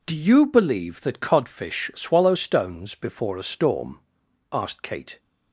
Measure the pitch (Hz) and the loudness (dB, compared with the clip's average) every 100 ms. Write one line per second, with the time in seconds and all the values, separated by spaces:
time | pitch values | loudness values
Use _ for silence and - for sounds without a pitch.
0 | - 160 160 262 294 247 180 104 87 85 | -8 -2 4 6 6 4 4 -2 -4 -6
1 | 135 - - 156 131 - 85 - - - | -6 -6 2 2 2 -10 -10 -8 -8 -10
2 | - 165 185 185 - 151 92 85 98 - | 0 4 4 2 0 0 0 -8 -14 -10
3 | - - 110 92 - - 156 78 62 67 | -12 -6 -6 -6 -8 -2 0 0 -6 -14
4 | _ _ _ _ _ 127 98 - - 82 | _ _ _ _ _ -6 -6 -12 -12 -12
5 | - - _ _ _ | -12 -20 _ _ _